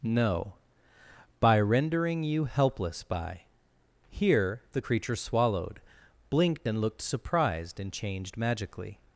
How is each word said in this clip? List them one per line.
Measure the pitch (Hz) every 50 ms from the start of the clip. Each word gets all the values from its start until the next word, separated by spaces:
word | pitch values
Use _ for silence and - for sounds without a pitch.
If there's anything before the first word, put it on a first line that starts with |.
| -
"No. | 113 113 120 117 107 92 85 - 98 - _ _ _ _ _ _ _ _ - - - - - - _ _ _
By | - 113 110 107
rendering | 104 101 113 127 147 160 165 165 170 170 165 165 156
you | 151 151 156 151
helpless | 123 - 143 139 135 - - 98 85 82 - -
by" | _ 92 87 82 85 90 87 - _ _ _ _ _ _ _ _ _ _ _ _ _
Here | - - 202 202 156 110 95 92 104 120 _ _ -
the | 135
creature | - - 123 110 - - 120
swallowed, | - - - - 113 120 117 104 90 87 90 - - - - - - - - _ _ _ _
blinked | - 151 175 175 160 - _
and | 120 110 110
looked | 107 110 - -
surprised | - - - 123 _ - - 170 156 113 82 80 82 85 - -
and | 98 98
changed | - - - 101 95 95 95 92 -
magically. | 113 117 117 120 - 101 - - - 95 98 101 _ _ _ _